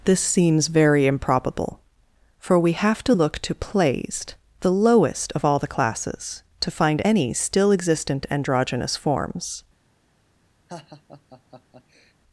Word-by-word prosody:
This 190 -3 +4
seems 165 -7 +3
very 150 -3 +4
improbable, 135 -1 -1 0.6
for 180 - +2
we 170 0 +3
have 210 +6 0
to 255 - +3
look 155 -10 +2
to - - -5
plaised, - - -3 0.3
the 185 - +1
lowest 225 +4 +3
of 155 - -5
all 145 -2 +2
the 150 - -5
classes, 115 -5 -5 0.2
to - - -1
find 155 -1 0
any 200 - +1
still 200 +1 +2
existent 160 -6 -1
androgynous 130 -3 -2
forms. - - -5
160 Hz, 115 wpm, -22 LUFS, 145-190 Hz, 0.6 s, This